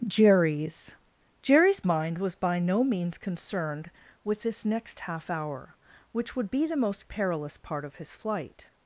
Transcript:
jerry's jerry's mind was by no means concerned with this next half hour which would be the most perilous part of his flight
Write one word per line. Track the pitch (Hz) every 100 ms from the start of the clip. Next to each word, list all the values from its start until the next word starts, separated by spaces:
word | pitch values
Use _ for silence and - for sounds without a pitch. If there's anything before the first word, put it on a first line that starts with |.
jerry's | 233 - 214 190 165 147 160 - - - _ _ _ _
jerry's | - 285 370 392
mind | 180 160 160 165
was | 190
by | - 180 175
no | 175 202
means | 269 190 175 -
concerned | - 170 - 190 156 147 165 - - _
with | 208 208
this | 226 214
next | 214 220 - -
half | - 165 -
hour | 165 151 131 - - _ - _
which | 226 233
would | 254 208
be | 262
the | 311 311
most | 220 202 -
perilous | - 190 160 147 -
part | - 147
of | 143
his | - 165
flight | - 214 202 131 - - _